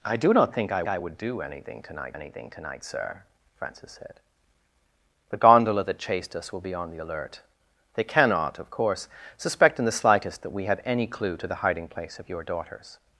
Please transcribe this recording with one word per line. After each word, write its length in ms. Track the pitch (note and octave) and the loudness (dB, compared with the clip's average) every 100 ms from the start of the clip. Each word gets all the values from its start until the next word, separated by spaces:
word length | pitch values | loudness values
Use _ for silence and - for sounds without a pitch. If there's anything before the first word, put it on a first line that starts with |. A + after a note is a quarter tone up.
"I 140 | G#2 A2 | -2 2
do 160 | D#3+ | 4
not 200 | A#3 B2 | 6 4
think 180 | - G2+ | 2 0
I 120 | F#2+ F2+ | -2 -2
I 120 | F#2 | -2
would 200 | E2+ D#2+ | -6 -8
do 240 | A2+ A#2+ | -8 -6
anything 400 | C#2+ C#2+ - A1+ | -8 -10 -12 -14
tonight 360 | - D2+ B1+ | -12 -12 -10
anything 380 | C#2 D2 - A#1 | -12 -14 -14 -14
tonight, 340 | - D#2 C2 | -12 -12 -12
sir," 400 | - - G1+ F#2 _ _ _ _ | -10 -8 -8 -10 _ _ _ _
Francis 340 | - - - | -12 -12 -20
said. 260 | - - - _ _ _ _ _ _ _ _ _ _ _ | -18 -18 -20 _ _ _ _ _ _ _ _ _ _ _
"The 80 | G#2 | 6
gondola 460 | A2+ A#2 A2 G2+ | 8 10 8 0
that 160 | F#2 F2+ | -2 -4
chased 360 | - F#2 - | -2 -4 -4
us 160 | E2+ - | -10 -8
will 100 | F#2+ | -10
be 120 | F#2+ | -8
on 160 | F2+ E2+ | -6 -8
the 80 | E2 | -10
alert. 440 | D#2+ D#2 C#2 - _ _ _ _ _ | -8 -8 -8 -14 _ _ _ _ _
They 80 | - | -6
cannot, 540 | A2 D#3+ C3 F2+ D2+ - | 2 4 6 4 0 -4
of 140 | - | -12
course, 360 | - A2 F#2 - - - - | -2 0 0 -8 -18 -20 -10
suspect 400 | E3+ - D#3+ - | -8 6 4 6
in 80 | |
the 60 | A2+ | -2
slightest 500 | - A2+ G#2 F#2 - | 4 6 6 4 -8
that 60 | - | -8
we 140 | G2 | -6
have 160 | G2 G2 | -2 -2
any 220 | B2+ B2 A2+ | 0 -2 -2
clue 300 | - G2+ E2+ | -4 -4 -4
to 100 | - | -6
the 80 | |
hiding 320 | F#2 G2 E2+ E2 | -2 0 0 -6
place 320 | - E2 - | -10 -12 -14
of 100 | F#2 | -10
your 140 | F2 | -10
daughters. 560 | D#2+ F2 E2 A#1 - - _ | -6 -8 -8 -16 -18 -20 _